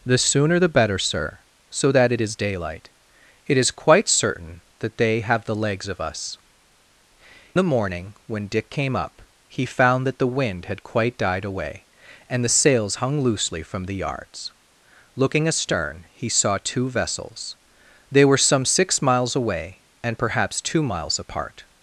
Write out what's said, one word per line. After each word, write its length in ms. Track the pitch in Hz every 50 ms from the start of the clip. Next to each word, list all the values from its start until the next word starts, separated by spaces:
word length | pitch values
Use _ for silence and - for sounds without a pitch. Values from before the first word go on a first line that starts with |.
| _
"The 120 | 123 127
sooner 400 | 123 - - - 139 147 156 175
the 120 | 175 180 170
better 280 | 151 131 113 104 98
sir, 440 | 92 - - - 78 76 - - - _ _ _ _ _ _
so 220 | - - - 139
that 200 | 135 131 123 120
it 80 | 120 113
is 160 | 113 104 110
daylight. 540 | - 107 104 98 90 82 78 82 - - - _ _ _ _ _ _ - - _ _ _
It 100 | - 147
is 140 | 131 123 -
quite 400 | - - - 156 156 196 220 -
certain 520 | - - - 107 - - 85 80 90 82 _ _ _ _
that 180 | - 110 _
they 220 | - 120 113 110 117
have 260 | 101 110 120 113 -
the 100 | - 110
legs 320 | 107 107 107 98 95 98
of 140 | 98 92 -
us." 380 | 82 78 - - - - - _ _ _ _ _ _ _ _ _ _ _ _ _ _ _ _ _ - - - - - _ _
The 120 | 175 190
morning, 460 | 175 139 117 104 95 90 87 90 104 107 _ _
when 220 | - 113 104 104
Dick 220 | 98 - 110 - _
came 260 | - 151 139 135 123
up, 260 | 98 80 - _ - - _ _ _ _
he 200 | _ - - 127
found 420 | - - - 131 123 127 131 131
that 120 | 131 131 -
the 80 | 139
wind 380 | 123 123 139 135 110 92 90 87
had 180 | - 95 - _
quite 340 | - - 117 113 120 -
died 260 | - 110 95 92 98 98
away, 420 | 101 95 92 80 71 - - _ _ _ _ - - - - - -
and 160 | 131 123 120
the 40 | 113
sails 460 | - - - 147 135 117 107 98 -
hung 240 | - 127 131 147 151
loosely 420 | 135 123 107 98 - - 90 82
from 240 | 76 - - 98 92
the 100 | 92 101
yards. 580 | 92 82 73 - - - _ - - - - _ _ _ _ _ _ _ _ _ - _ _ _
Looking 320 | 123 131 135 - 156 156 165
astern, 580 | 156 - - - 120 90 80 73 76 90 87 _ _
he 160 | - 123 113
saw 280 | - - - 110 98
two 320 | 95 _ - - 123 127 131
vessels. 680 | 123 110 90 - - - - - 117 - - - - _ _ _ _ _ _ - - _ _ _
They 140 | 135 139 143
were 140 | 139 135
some 260 | 131 - - 151 135 131
six 380 | - - - 190 - - -
miles 340 | 160 131 123 123 127 117 -
away, 460 | 143 123 110 92 80 78 90 104 _ _ _ _ _
and 160 | - 117 113
perhaps 440 | - 123 110 101 120 101 95 - -
two 200 | - - - 160
miles 380 | 151 123 95 82 78 - - -
apart. 460 | 85 - - 73 73 57 - - - _ _ _